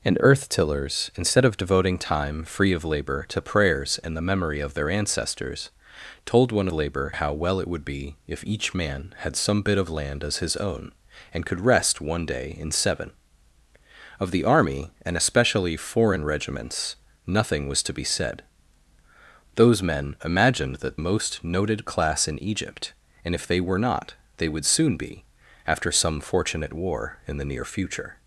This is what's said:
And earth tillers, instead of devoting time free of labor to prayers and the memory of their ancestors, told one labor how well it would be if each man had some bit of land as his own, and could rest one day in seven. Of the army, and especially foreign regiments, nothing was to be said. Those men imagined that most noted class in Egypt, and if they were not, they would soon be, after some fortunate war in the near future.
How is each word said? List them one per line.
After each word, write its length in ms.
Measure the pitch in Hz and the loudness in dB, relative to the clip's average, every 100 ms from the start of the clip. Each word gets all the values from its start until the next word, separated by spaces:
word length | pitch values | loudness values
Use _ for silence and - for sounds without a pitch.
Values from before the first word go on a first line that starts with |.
And 140 | - 85 | 2 6
earth 300 | 127 139 - | 6 6 4
tillers, 640 | - 78 71 69 - - | 0 2 0 -2 -4 -6
instead 300 | - 90 - | -4 2 4
of 120 | 123 - | 4 2
devoting 420 | 92 95 92 90 | 2 4 4 -2
time 440 | - 76 71 78 | -2 -2 -2 -4
free 300 | 80 - 98 | -8 0 2
of 100 | 87 | 2
labor 400 | 80 73 69 69 - | 0 -2 -2 -6 -4
to 120 | - | -6
prayers 580 | - 104 101 69 69 - | 0 4 4 2 -2 -6
and 140 | 82 80 | -4 -4
the 100 | 85 | 0
memory 320 | 95 82 73 | 0 0 -2
of 140 | 71 | -4
their 160 | 73 73 | -2 0
ancestors, 800 | 101 101 - - - 65 - - _ - - - - | 0 0 -2 -4 -6 -8 -8 -12 _ -20 -20 -20 -16
told 260 | - 120 127 | 2 4 4
one 160 | 107 95 | 2 0
labor 400 | 80 73 69 69 | 0 -2 -2 -4
how 180 | - 76 | -2 -2
well 280 | 76 85 95 | 0 0 0
it 80 | 87 | -2
would 180 | 85 | -6
be 300 | 71 69 69 71 - | -6 -8 -10 -14 -12
if 160 | 78 | -10
each 300 | 92 107 - | -6 -4 -2
man 400 | - 78 69 87 - | -2 -2 -4 -10 -8
had 160 | 85 | -6
some 260 | - - 104 | -2 0 2
bit 160 | 101 101 | 2 0
of 120 | 85 | 0
land 340 | 78 71 71 | -4 -4 -4
as 140 | 73 - | -4 -4
his 180 | 82 | -2
own, 360 | - 101 78 - _ _ - - | -2 -4 -4 -10 _ _ -20 -8
and 140 | 85 | -6
could 140 | - 87 | -4 0
rest 420 | 113 110 - - | 4 4 4 -2
one 240 | 73 85 | -2 -2
day 320 | 78 65 69 73 | -2 -4 -6 -8
in 120 | 78 | -4
seven. 400 | - 101 80 82 - _ _ _ _ _ _ _ - - - | 0 0 0 -6 -14 _ _ _ _ _ _ _ -20 -20 -6
Of 120 | 92 | 0
the 120 | 90 | 2
army, 460 | 78 156 87 67 76 _ | 6 6 4 0 -8 _
and 100 | - | -4
especially 600 | 85 - 123 120 107 90 80 | 0 2 4 4 2 0 -2
foreign 480 | - 117 113 87 | -2 4 4 4
regiments, 680 | 76 76 - 65 - - - - _ _ - | 0 -2 -2 -6 -6 -6 -6 -10 _ _ 0
nothing 400 | 95 - 76 69 | 2 2 0 0
was 160 | 69 | -2
to 100 | - | -4
be 100 | 71 | -4
said. 380 | 67 - - - - _ _ _ _ _ _ - - - _ - | -4 -2 -4 -6 -14 _ _ _ _ _ _ -20 -20 -20 _ 6
Those 260 | 117 104 | 6 6
men 320 | 92 73 71 - | 2 0 -2 -6
imagined 520 | 78 90 82 76 69 64 | -2 4 4 4 -4 -4
that 180 | - - | -6 -4
most 460 | 82 104 - - | 0 0 -2 -6
noted 400 | 85 90 101 107 | -2 -2 0 -2
class 420 | - - 80 76 - | -2 0 0 0 -2
in 160 | 73 | -4
Egypt, 520 | 98 104 - - - _ _ _ | -4 -4 -6 -10 -12 _ _ _
and 120 | 87 | -4
if 120 | 85 - | -4 0
they 140 | 87 | 0
were 200 | 90 95 | 2 0
not, 340 | 120 87 - - _ - | 0 -2 -6 -20 _ -4
they 100 | 80 | -2
would 180 | 76 - | 0 0
soon 300 | - 160 87 | 2 2 2
be, 300 | - - _ _ - - - | -6 -12 _ _ -20 -8 -2
after 260 | 80 87 | 0 2
some 300 | - 85 76 | 2 2 -2
fortunate 500 | - 90 - 82 73 | 0 0 0 -4 -6
war 460 | 80 92 65 53 - - | -4 -4 -4 -6 -10 -8
in 80 | 71 | -6
the 100 | 71 | -4
near 200 | 65 - | -6 -6
future. 500 | - 92 - - - | -4 -4 -6 -10 -14